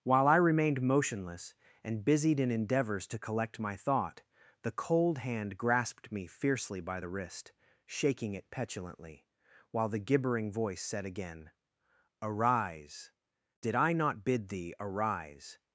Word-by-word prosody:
While 130 +2 +6
I 150 - +10
remained 155 -5 +5
motionless, 115 -10 0 0.3
and 110 -1 -4
busied 150 +3 +4
in 130 -2 +3
endeavors 110 -3 0
to 115 - -7
collect 115 +1 -3
my 105 -2 -3
thought, - - -1 0.4
the - - -3
cold 165 -2 +2
hand 110 -6 -5
grasped 120 -2 +1
me 100 -4 -6
fiercely 110 -2 -2
by 95 +2 -6
the 90 -1 -8
wrist, 90 -1 -8 0.3
shaking 125 -8 -1
it 95 - -11
petulantly, 80 -4 -9 0.5
while 110 -1 +1
the 110 0 -3
gibbering 120 -2 +1
voice 105 -4 -3
said 100 -3 -4
again: 85 -5 -10 0.7
"Arise! 105 -8 0 0.5
did 110 -2 -1
I 160 - +5
not 150 -10 +1
bid 120 -7 0
thee 90 -4 -7
arise?" 100 -8 -4
110 Hz, 140 wpm, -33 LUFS, 95-130 Hz, 0.7 s, I